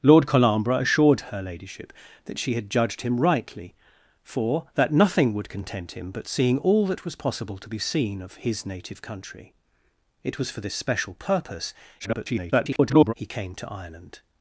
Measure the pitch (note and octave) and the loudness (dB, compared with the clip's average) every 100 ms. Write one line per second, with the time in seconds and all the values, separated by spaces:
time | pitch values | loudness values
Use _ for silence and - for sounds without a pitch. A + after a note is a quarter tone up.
0 | C3 D#3+ C#3+ C3 A#2+ G#2+ G#2+ B2+ C3 - | 10 8 8 4 4 2 0 0 0 4
1 | D3+ C3 - G2+ F#2 F2 F#2+ - - - | 6 6 0 -10 -8 -10 -14 -14 -16 -18
2 | - - - G#2 - A#2 G2+ B2+ A#2 - | -20 -18 -12 -6 -4 -4 -2 0 0 -2
3 | A#2+ A#2+ D#3+ D3 - - F2 _ _ _ | -2 2 2 2 -2 -14 -14 _ _ _
4 | _ _ - C3+ A2+ D#3 - - C3 D3+ | _ _ -8 -2 0 -2 -2 0 2 4
5 | G3 - B2+ G#2 - G2+ G2 G2 F2 - | 4 4 2 0 -6 -10 -8 -10 -10 -10
6 | F#2 A2 - - B2 C3 F3+ G#3+ G3 - | -10 -10 -8 0 2 2 4 2 2 -4
7 | E3+ - - - G2+ G2 A2 G#2+ - D#3+ | -8 -6 -6 -4 -10 -10 -10 -8 -4 -2
8 | A2 G2 F#2 - B2 G#2+ G2 F#2 - - | -2 -4 -12 -6 -6 -4 -8 -10 -12 -14
9 | - G2+ - - - _ _ _ _ _ | -12 -12 -12 -18 -20 _ _ _ _ _
10 | _ _ C3 - C3 - G2 - - A2+ | _ _ -8 -6 -6 -6 -8 -6 -4 -4
11 | - F2+ - F#3+ - E2+ - - - _ | -4 -10 -2 -2 -2 -10 -10 -12 -20 _
12 | - - - A2+ F2 B2+ - C#3 B2 D3+ | -6 -6 -2 -4 0 0 0 0 4 6
13 | B2+ - G#2 - F#2+ F#2 - G2 E2+ E2 | 6 2 -8 -8 -10 -10 -12 -12 -14 -16
14 | F2 - _ _ | -18 -20 _ _